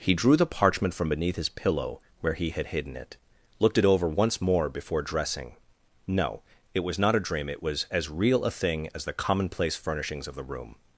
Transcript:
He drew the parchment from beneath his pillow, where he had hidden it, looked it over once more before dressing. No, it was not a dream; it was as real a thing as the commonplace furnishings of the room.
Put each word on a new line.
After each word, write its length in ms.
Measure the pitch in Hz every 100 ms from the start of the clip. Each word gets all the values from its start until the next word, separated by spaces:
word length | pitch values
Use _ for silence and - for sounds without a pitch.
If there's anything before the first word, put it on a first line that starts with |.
He 120 | -
drew 200 | 87 120
the 120 | 156 170
parchment 480 | - 98 - 95
from 140 | - 80
beneath 280 | 76 85
his 140 | 87 78
pillow, 500 | - 98 78 64 - _ _
where 120 | 82
he 180 | 76 82
had 160 | 78 76
hidden 280 | 82 69
it, 220 | 64 64 - _ _ _ _
looked 180 | 110 110
it 60 |
over 240 | 98 95 87
once 320 | 80 110 -
more 300 | 92 90 73
before 320 | 69 - 80
dressing. 560 | 73 80 73 - 60 - _ _ _ _ -
No, 340 | 95 71 53 _ _ _
it 60 | 92
was 180 | 87 87
not 200 | 101 110
a 20 |
dream; 300 | 90 80 71
it 120 | 73
was 240 | 80 76 -
as 180 | 92 80
real 360 | 76 113 127
a 40 | -
thing 400 | - 90 80 80
as 80 | 82
the 80 | -
commonplace 640 | - - 98 92 - 82
furnishings 500 | - - 73 67 73
of 100 | 71
the 80 | 67
room. 320 | 65 65 58 55 _